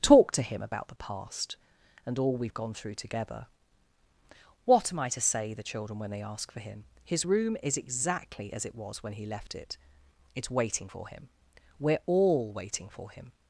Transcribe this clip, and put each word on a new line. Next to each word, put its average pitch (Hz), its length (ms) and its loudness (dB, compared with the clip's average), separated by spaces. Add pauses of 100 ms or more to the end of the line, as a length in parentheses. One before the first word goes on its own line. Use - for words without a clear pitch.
Talk 269 300 10
to - 100 0
him 113 200 -6
about 107 260 -6
the - 80 -18
past, - 640 -10 (480)
and 123 120 -2
all 131 180 2
we've 120 180 -4
gone 113 200 -6
through 104 220 -8
together. 113 520 -6 (1160)
What 240 260 6
am 175 80 -4
I 131 100 -2
to 120 120 -4
say 110 320 0
the 110 100 -10
children 107 360 -6
when 104 120 -6
they 101 100 -6
ask 104 300 -8
for - 80 -10
him? 104 260 -14 (180)
His 175 240 -2
room 220 380 2
is 143 140 -2
exactly 131 760 -6
as - 120 -4
it 104 100 -8
was 107 280 -10
when 107 100 -6
he 104 120 -8
left 107 300 -8
it. - 220 -12 (580)
It's - 160 -8
waiting 113 380 -2
for 87 200 -12
him. - 220 -16 (500)
We're 151 260 2
all 175 460 4
waiting 98 380 -8
for - 220 -12
him." - 200 -16 (180)